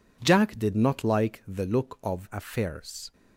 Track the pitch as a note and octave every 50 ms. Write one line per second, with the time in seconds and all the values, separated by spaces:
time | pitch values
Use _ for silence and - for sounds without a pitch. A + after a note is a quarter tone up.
0 | _ _ _ _ A#2 C#3 F3 G3 G#3+ G#3+ - A2+ A2 G#2+ F#2+ G#2+ A2+ C3+ C3+ -
1 | - A2 A2 G#2+ A2 A2+ - - _ - F#2+ G2 F#2+ F#2 G#2+ B2+ C3 - - _
2 | - G2+ F#2 F2+ F#2+ - - G2+ - - - B2 G#2+ F2 D2+ - - - - -
3 | - - _ _ _ _ _